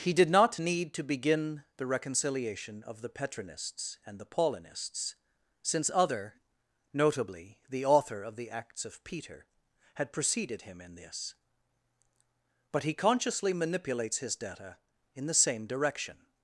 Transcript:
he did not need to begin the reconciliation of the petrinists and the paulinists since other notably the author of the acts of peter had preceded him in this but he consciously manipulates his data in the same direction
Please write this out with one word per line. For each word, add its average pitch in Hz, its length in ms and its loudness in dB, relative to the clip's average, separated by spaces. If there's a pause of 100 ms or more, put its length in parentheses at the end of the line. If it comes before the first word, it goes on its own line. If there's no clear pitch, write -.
he 180 100 2
did 160 180 8
not 214 280 6
need 170 360 -2
to 156 100 -6
begin 147 600 2 (100)
the 131 100 -6
reconciliation 127 960 -2
of 110 180 -12
the 117 80 -8
petrinists - 960 -8
and 101 120 -12
the - 80 -12
paulinists - 920 -2 (460)
since - 320 0
other 131 420 2 (580)
notably 113 720 0
the 131 160 -4
author 135 400 6
of 110 140 -10
the 120 120 -8
acts - 360 -8
of - 180 -14
peter - 420 -12 (500)
had 147 180 -2
preceded 147 480 0
him 90 180 -16
in 90 160 -14
this - 380 -10 (1400)
but 143 120 0
he 151 100 0
consciously 220 580 2
manipulates 160 680 -2
his 117 180 -6
data 92 400 -12 (380)
in 135 100 -6
the 160 80 -2
same 113 320 2
direction 131 540 -4 (240)